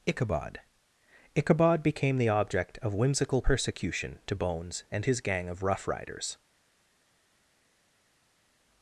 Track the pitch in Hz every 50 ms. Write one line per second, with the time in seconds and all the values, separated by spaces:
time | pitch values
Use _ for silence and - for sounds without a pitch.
0 | _ - 160 - 131 104 85 71 62 57 50 - - _ _ _ _ _ _ _
1 | _ _ - - - _ _ 156 - - 165 151 165 165 170 170 151 156 - -
2 | - 135 135 127 120 113 107 104 101 - - 92 87 - - - - 110 101 95
3 | 120 139 143 - 143 - 139 127 - - 139 117 - - - - - 90 - -
4 | - 65 64 - _ - 104 90 90 90 85 82 87 90 87 - - _ - 104
5 | 104 139 127 120 - 104 95 90 90 90 87 92 95 95 95 - - - 71 -
6 | - - - - - - - _ _ _ _ _ _ _ _ _ _ _ _ _
7 | _ _ _ _ _ _ _ _ _ _ _ _ _ _ _ _ _ _ _ _
8 | _ _ _ _ _ _ _ _ _ _ _ _ _ _ _ _